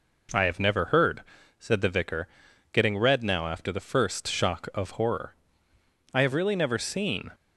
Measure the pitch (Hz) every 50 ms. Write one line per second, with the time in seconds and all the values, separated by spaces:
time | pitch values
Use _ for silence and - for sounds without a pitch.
0 | _ _ _ _ _ - - 101 95 90 85 - 101 101 101 98 85 - - 160
1 | 165 101 - - - - - - - _ _ _ - - 117 98 104 95 90 92
2 | 85 - 82 80 80 _ _ - - - _ _ _ _ - 117 110 107 104 98
3 | 113 131 139 123 117 101 95 85 82 80 82 - - - 87 95 - - - 135
4 | 113 - - - _ - - - 107 92 87 - - - - 104 95 - - -
5 | 113 117 104 - - - _ _ _ _ _ _ _ _ _ _ _ _ _ _
6 | _ _ - 131 139 135 127 160 185 208 208 180 160 127 120 110 - - - 190
7 | 208 185 107 90 - - - _ _ _ _